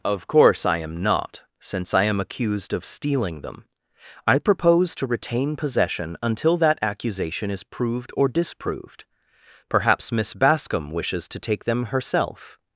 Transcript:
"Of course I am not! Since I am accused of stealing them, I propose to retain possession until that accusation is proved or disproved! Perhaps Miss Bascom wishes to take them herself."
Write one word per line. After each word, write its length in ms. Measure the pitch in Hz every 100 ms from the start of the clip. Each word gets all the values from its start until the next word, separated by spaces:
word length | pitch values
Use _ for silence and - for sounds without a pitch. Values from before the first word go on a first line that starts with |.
"Of 240 | 101 101 -
course 380 | 151 127 95
I 120 | - 85
am 260 | 80 82
not! 400 | 101 92 - - _ _
Since 340 | - 95 90
I 100 | 95
am 160 | 104 101
accused 540 | 98 - 113 104 -
of 120 | 92
stealing 580 | - - 147 139 95 78
them, 240 | 71 - - _ _ _ - - -
I 120 | 135
propose 580 | - 190 170 170 180 -
to 100 | 123
retain 520 | 120 - 120 139 151
possession 600 | 147 123 87 - 80 87
until 340 | 117 110 160 170
that 200 | 156 -
accusation 680 | 107 101 120 95 85 - 101
is 140 | 98
proved 480 | - - 120 120 123 -
or 120 | 139
disproved! 760 | 139 170 - - 76 - - - _ _ _ _ - _
Perhaps 440 | 104 107 - -
Miss 220 | 113 107
Bascom 580 | 98 135 156 - 90 73
wishes 360 | 82 85 90 -
to 100 | -
take 260 | - 107
them 220 | - 117 113
herself." 720 | 131 - 175 98 - - - _